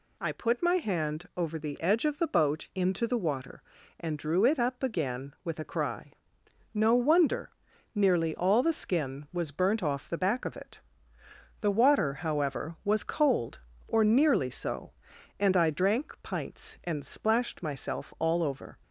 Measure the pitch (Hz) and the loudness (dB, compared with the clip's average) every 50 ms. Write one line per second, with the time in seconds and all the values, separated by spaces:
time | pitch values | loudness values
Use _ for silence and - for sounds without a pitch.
0 | _ _ _ _ 196 165 147 - - 226 247 - 339 339 359 359 262 220 185 165 | _ _ _ _ -6 -6 -6 -2 -2 -2 0 2 2 0 0 0 0 0 0 0
1 | 156 151 151 160 - - _ - 170 156 165 156 151 147 143 - 165 175 208 233 | 0 -2 -2 -6 -8 -8 _ -4 -4 -2 -4 -4 -4 -6 -4 -2 0 0 0 2
2 | - 302 294 - 339 - - 175 156 143 151 160 - _ _ 185 180 185 185 - | 0 -4 0 -2 -4 0 2 2 2 2 0 -4 -8 _ _ 0 0 0 0 0
3 | 233 220 254 233 185 160 139 131 131 - - - _ _ _ - - - _ - | -2 -2 -2 0 0 -2 -2 -2 -6 -12 -16 -16 _ _ _ -20 -20 -20 _ -8
4 | - 160 151 147 - 156 160 180 208 262 320 277 240 247 - _ 269 254 220 170 | -4 -4 -4 -4 -2 0 2 2 4 2 2 2 -2 -2 -2 _ -6 -2 -2 -2
5 | 147 131 123 127 135 143 - _ _ 170 156 - 151 - - 170 151 127 110 - | -2 -2 -2 -6 -8 -10 -14 _ _ -6 -6 -6 -8 -6 -2 -2 -2 -2 -2 -6
6 | - 143 - _ _ _ _ _ _ _ _ _ _ _ _ 208 214 220 233 247 | -10 -16 -20 _ _ _ _ _ _ _ _ _ _ _ _ 0 2 4 4 4
7 | 240 277 320 359 339 226 135 107 80 - _ _ _ _ _ _ _ _ _ 202 | 4 4 4 6 4 4 2 -4 -6 -12 _ _ _ _ _ _ _ _ _ 2
8 | 202 190 180 170 165 160 - - 180 185 202 233 269 330 320 - - - 180 165 | 4 4 4 4 2 0 -2 0 2 2 2 4 2 2 -2 -2 -4 -2 -2 -2
9 | 143 131 131 139 147 _ - 175 170 143 143 - 180 190 220 220 202 151 139 139 | 0 -2 -6 -10 -12 _ -4 -4 -4 -4 -2 0 0 2 2 0 0 -2 -2 -2
10 | - - 170 151 185 190 233 254 - 165 - - - _ - - _ _ _ _ | -4 -6 -4 -2 0 -2 -2 -2 -4 -8 -8 -8 -12 _ -16 -20 _ _ _ _
11 | _ _ - - - - - - - - _ _ - 208 196 208 240 277 294 240 | _ _ -20 -20 -20 -20 -20 -20 -20 -20 _ _ -2 0 2 4 4 4 4 4
12 | 170 139 143 143 165 160 151 147 143 139 - 120 123 160 170 - _ 196 208 208 | 2 -2 -2 -4 -2 -2 0 0 0 -2 -2 -4 -6 -6 -8 -6 _ 0 0 0
13 | - - - - 302 285 220 135 117 120 - - - - - - - - - 220 | -2 -8 0 2 2 4 4 2 -2 -6 -10 -16 -20 -20 -20 -20 -8 -2 2 4
14 | 220 214 220 262 302 311 254 175 135 127 - - - 135 120 - - 151 _ _ | 4 6 6 4 4 4 4 2 0 -2 -4 -4 -2 -2 -2 -4 -6 -12 _ _
15 | _ - - - - - _ - 202 196 180 180 170 160 147 - 185 196 214 254 | _ -20 -20 -20 -20 -20 _ 0 0 2 4 4 2 2 2 2 2 2 2 0
16 | 302 - - _ - - 196 165 135 - - - - - - - - 175 160 147 | -2 -6 -16 _ -8 -6 -4 -4 -4 -6 -10 -10 -10 -10 -10 -8 -6 -4 -4 -4
17 | 139 - - - - 214 220 240 240 - - - - 156 143 - - 147 127 135 | -4 -8 -10 -2 0 0 0 0 -2 -4 -8 -6 -6 -6 -6 -6 -6 -6 -6 -6
18 | 135 - - _ 165 165 170 175 170 147 135 - - - - _ _ _ | -8 -12 -6 _ 0 0 0 0 0 -2 -4 -6 -12 -16 -16 _ _ _